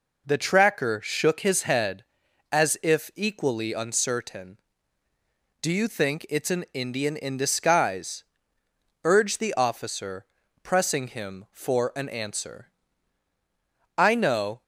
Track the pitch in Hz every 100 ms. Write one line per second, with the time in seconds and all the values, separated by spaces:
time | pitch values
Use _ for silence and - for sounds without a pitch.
0 | _ _ 139 143 - 190 202 202 123 107
1 | - - - - 208 185 - 127 104 95
2 | _ _ _ _ _ 151 156 - 165 156
3 | - - 208 202 143 113 110 107 113 -
4 | - 120 - 98 92 95 _ _ _ _
5 | _ _ _ _ _ _ 160 185 226 -
6 | 143 151 - 151 - 180 - 135 123 127
7 | 143 151 135 131 135 - 160 170 117 95
8 | 90 - _ _ _ _ _ _ _ _
9 | 156 202 208 - 220 127 123 - 113 -
10 | 98 95 _ _ _ _ - 185 185 147
11 | 127 123 101 95 101 - - 123 123 -
12 | 139 117 107 - - - - _ _ _
13 | _ _ _ _ _ _ _ _ _ -
14 | 190 240 175 113 104 113